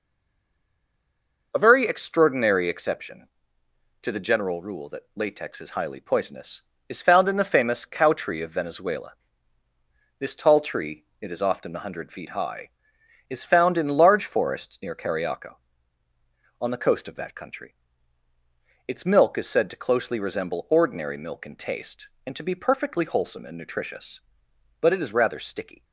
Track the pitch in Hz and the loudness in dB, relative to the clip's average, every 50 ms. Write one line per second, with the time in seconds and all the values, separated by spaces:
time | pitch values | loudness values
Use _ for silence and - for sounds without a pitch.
0 | _ _ _ _ _ _ _ _ _ _ _ _ _ _ _ _ _ _ _ _ | _ _ _ _ _ _ _ _ _ _ _ _ _ _ _ _ _ _ _ _
1 | _ _ _ _ _ _ _ _ _ _ - - 180 226 254 269 254 208 160 - | _ _ _ _ _ _ _ _ _ _ 0 4 6 6 6 6 4 -2 -4 -6
2 | - - - 165 160 147 131 131 117 107 98 92 87 87 85 - - 104 82 - | -8 -2 4 4 4 4 4 2 2 4 4 4 2 0 -4 -4 -4 -4 -4 -4
3 | - - 62 60 64 _ _ _ _ _ _ _ _ _ _ _ _ _ _ _ | -8 -18 -18 -20 -20 _ _ _ _ _ _ _ _ _ _ _ _ _ _ _
4 | - - 98 104 90 107 117 107 101 92 87 85 85 104 98 80 71 73 76 65 | -8 -6 -6 -4 0 0 0 2 2 -2 -4 -4 -6 -10 -10 -10 -10 -12 -12 -14
5 | _ _ _ 98 110 101 - - 82 73 - - 80 73 - 95 87 76 67 67 | _ _ _ -6 -6 -6 -4 -10 -12 -12 -10 -12 -14 -8 -6 -4 -4 -4 -6 -12
6 | _ - 131 113 92 - 71 64 - - - - _ _ _ _ _ _ 117 - | _ 0 0 0 0 -4 -12 -14 -12 -12 -14 -14 _ _ _ _ _ _ -8 0
7 | - - 175 185 185 190 196 202 196 - - 143 120 117 120 - - _ - - | 4 6 6 8 6 4 0 -2 -2 2 2 2 2 2 -2 -4 -6 _ 0 2
8 | 160 156 160 - - - 87 80 80 82 80 92 87 85 82 - 92 92 78 67 | 4 4 4 2 -4 -6 -6 -6 -6 -4 -4 -6 -4 -4 -8 -6 -6 -4 -6 -6
9 | - - - _ _ _ _ _ _ _ _ _ _ _ _ _ _ _ _ _ | -8 -14 -20 _ _ _ _ _ _ _ _ _ _ _ _ _ _ _ _ _
10 | _ _ _ _ 139 135 - - - 160 151 151 151 - - 110 80 76 76 - | _ _ _ _ -8 -8 -8 4 6 6 6 8 6 0 -4 -4 -4 -4 -8 -12
11 | _ _ _ _ - 92 85 82 98 98 92 - - 87 82 85 - 101 87 85 | _ _ _ _ -10 -10 -4 -2 0 0 0 -2 -6 -10 -10 -8 -10 -8 -10 -10
12 | 78 - - 95 82 - - 101 87 64 55 55 - _ _ _ _ _ _ _ | -12 -12 -12 -14 -14 -8 -6 -6 -6 -6 -6 -12 -16 _ _ _ _ _ _ _
13 | _ _ _ _ _ _ 131 - - - 180 175 170 180 180 165 156 143 143 143 | _ _ _ _ _ _ -8 -8 0 4 4 6 6 4 2 2 0 0 6 8
14 | 165 185 208 202 - - - 110 87 67 67 - - - - - - 87 80 - | 8 8 8 6 0 -2 0 0 0 0 -2 -4 -8 -14 -14 -12 -10 -10 -10 -6
15 | - 90 82 80 82 78 67 - - - 58 _ _ _ _ _ _ _ _ _ | -4 -4 -2 -2 -2 -2 -4 -6 -10 -20 -20 _ _ _ _ _ _ _ _ _
16 | _ _ _ _ _ _ _ _ _ _ _ _ 120 120 123 123 - 147 110 - | _ _ _ _ _ _ _ _ _ _ _ _ -4 -4 -4 0 2 2 2 2
17 | - - 78 - 64 - _ - - 65 - - 62 - _ _ _ _ _ _ | -2 -12 -10 -10 -12 -12 _ -16 -14 -14 -14 -16 -18 -20 _ _ _ _ _ _
18 | _ _ _ _ _ _ _ _ _ _ _ _ _ _ _ _ _ - 127 - | _ _ _ _ _ _ _ _ _ _ _ _ _ _ _ _ _ -10 -8 -4
19 | - 180 202 196 127 107 - 117 101 - - 120 107 90 95 _ - - 123 123 | 0 4 6 6 6 6 2 -6 -6 0 0 0 0 0 -6 _ 0 0 0 0
20 | - - 123 110 98 95 90 101 92 90 87 85 - _ 156 165 170 131 101 87 | 0 -4 -4 -4 -4 -4 -2 -4 -4 -4 -6 -8 0 _ 4 4 4 2 0 -8
21 | 76 71 71 73 78 82 80 - - 78 71 - - - 90 - - - - - | -6 -6 -6 -8 -8 -10 -10 -10 -12 -16 -14 -10 -6 -6 -6 -6 -8 -10 -12 -12
22 | - - _ _ _ 135 - - - 180 180 180 - - 269 - - 277 - 175 | -16 -20 _ _ _ -12 -12 -8 -6 -6 -6 -2 0 0 0 0 -2 -4 -2 -4
23 | 165 - - 107 87 - - - 58 69 82 82 80 - - - - - - - | -4 0 -2 -2 -2 -2 -8 -12 -12 -12 -12 -14 -14 -8 -8 -8 -8 -8 -12 -14
24 | - - - - _ _ _ _ _ _ _ _ _ _ _ _ - 170 185 190 | -16 -16 -18 -20 _ _ _ _ _ _ _ _ _ _ _ _ 0 0 2 2
25 | 160 110 101 120 139 - 156 139 - - - - - - - - _ _ | -4 -2 2 2 2 2 0 -4 -8 -6 -8 -8 -12 -12 -20 -20 _ _